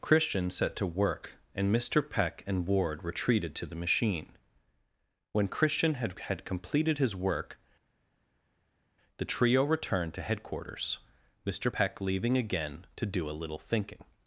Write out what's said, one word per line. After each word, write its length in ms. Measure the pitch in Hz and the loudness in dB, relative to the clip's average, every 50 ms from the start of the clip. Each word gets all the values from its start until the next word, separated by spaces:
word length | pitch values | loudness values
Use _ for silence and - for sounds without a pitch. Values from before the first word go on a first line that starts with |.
Christian 480 | - - 156 160 - - - 95 90 90 | 4 4 4 4 4 2 0 0 0 0
set 260 | - - 98 85 - | 2 0 0 0 0
to 100 | - 104 | -2 -2
work 460 | 90 82 92 101 90 78 - - - - - _ _ _ | -2 2 2 2 2 2 -2 -8 -18 -18 -20 _ _ _
and 180 | 98 98 98 | 0 2 2
Mister 300 | 104 120 - - - 156 | 2 2 0 2 2 0
Peck 420 | 143 - - - 92 80 - - - | 0 2 0 0 0 0 -2 -6 -4
and 180 | 98 98 92 87 | -2 -2 0 2
Ward 380 | 90 98 98 90 80 78 78 92 | 2 2 2 2 0 -2 -4 -6
retreated 500 | 85 82 - - - 120 104 85 80 71 | -6 -4 0 2 2 2 2 0 -2 -4
to 120 | - - | -4 -6
the 80 | 78 82 | -4 -6
machine. 580 | 82 87 95 - - 120 110 92 80 - - - - _ _ _ _ _ _ _ _ _ _ _ _ _ _ _ _ _ _ | -6 -2 0 0 2 2 0 0 -2 -6 -12 -20 -20 _ _ _ _ _ _ _ _ _ _ _ _ _ _ _ _ _ _
When 160 | - 110 101 | 0 2 2
Christian 460 | 95 - - 156 151 - - - 160 151 | 2 2 2 2 2 2 2 2 0 0
had 220 | 120 123 98 87 - | 0 -2 -4 -4 -8
had 220 | - - 98 - - | -4 -4 -4 -4 -2
completed 540 | - 98 90 - - - 147 156 156 151 | -4 -4 -4 -4 0 0 2 2 2 2
his 180 | 143 139 113 92 | 2 2 0 0
work, 440 | 90 90 95 82 73 - - - _ _ _ _ _ _ _ _ _ _ _ _ _ _ _ _ _ _ _ _ _ _ _ _ _ _ _ _ _ _ _ _ | 0 0 0 0 0 -4 -8 -14 _ _ _ _ _ _ _ _ _ _ _ _ _ _ _ _ _ _ _ _ _ _ _ _ _ _ _ _ _ _ _ _
the 80 | - - | -6 -4
trio 380 | - - - 123 120 120 131 139 | -4 2 2 4 6 6 4 4
returned 520 | 143 160 156 - - - 92 85 82 - | 4 0 -2 0 0 0 0 0 -2 -4
to 80 | - 80 | -6 -2
headquarters, 760 | - 110 110 - - 80 73 - - - - - - - - - - _ _ _ _ _ _ _ | -2 -4 -4 -4 -8 -8 -6 -6 -8 -8 -6 -6 -6 -6 -8 -10 -20 _ _ _ _ _ _ _
Mister 240 | 98 - - - | -4 -4 0 -2
Peck 340 | 123 - - 104 92 - - | -2 2 2 0 0 0 -2
leaving 380 | 98 95 95 95 101 120 127 | -2 0 0 2 2 2 2
again 480 | 131 120 104 95 85 78 76 73 80 - - _ | 2 2 0 -2 -2 -2 -4 -6 -10 -14 -16 _
to 100 | - 110 | -4 -4
"do 200 | 101 90 92 80 | 0 0 -2 -2
a 120 | 73 76 78 | -2 -4 -4
little 180 | 82 78 78 | -4 -6 -6
thinking." 480 | - - - 117 110 101 - - - - _ _ _ _ | -8 -4 -2 0 0 0 -4 -10 -18 -18 _ _ _ _